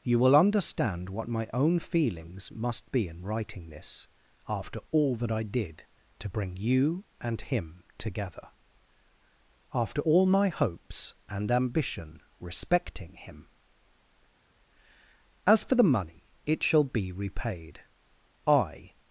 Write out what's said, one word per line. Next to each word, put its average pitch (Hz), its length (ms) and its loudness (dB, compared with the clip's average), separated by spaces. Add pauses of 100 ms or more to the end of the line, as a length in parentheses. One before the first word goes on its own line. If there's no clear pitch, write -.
You 120 140 4
will 127 180 6
understand 147 720 2
what 98 180 -6
my 113 260 -2
own 156 260 2
feelings 92 720 -2
must 117 400 -4
be 113 160 0
in 82 160 -12
writing 98 460 -6
this, - 380 -10 (400)
after 104 320 -6 (120)
all 147 240 2
that 113 160 -2
I 110 120 0
did 101 400 -4 (360)
to 101 100 -6
bring 95 260 -4
you 131 480 0 (160)
and 117 200 -4
him 90 440 -4 (140)
together, 101 520 -6 (1200)
after 127 280 0
all 170 260 4
my 196 220 4
hopes - 680 -4 (120)
and 104 240 -2
ambition 123 680 -2 (200)
respecting - 760 -2
him. - 340 -18 (1900)
As 214 200 6
for - 100 0
the 220 180 6
money, 92 420 -4 (120)
it 156 160 0
shall 151 220 4
be 101 280 -2
repaid. 90 680 -4 (680)
I 92 460 2 (180)